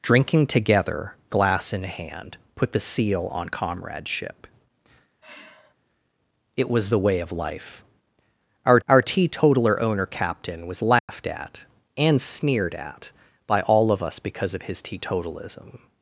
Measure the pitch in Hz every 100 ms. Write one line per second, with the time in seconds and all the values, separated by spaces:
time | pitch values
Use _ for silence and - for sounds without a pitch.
0 | - 123 131 160 143 123 104 101 - 78
1 | - - _ 98 98 95 - 98 92 -
2 | 80 78 - - _ - 131 117 - -
3 | 120 120 87 - 87 - 87 87 - 76
4 | - - - - - _ _ _ _ _
5 | _ _ - - - - _ _ _ _
6 | _ _ _ _ _ - 127 120 101 110
7 | 98 90 85 85 78 80 - - _ _
8 | _ _ _ _ _ _ - 123 - 131
9 | - - 175 - 156 131 113 104 113 104
10 | 95 - 90 - - 85 85 90 110 120
11 | - - 82 80 - - - _ _ -
12 | 156 143 - - 147 120 87 82 71 -
13 | - _ _ _ - 101 - 107 110 98
14 | 85 - 101 - 95 95 - 90 - 92
15 | - 92 85 78 82 - - 120 _ _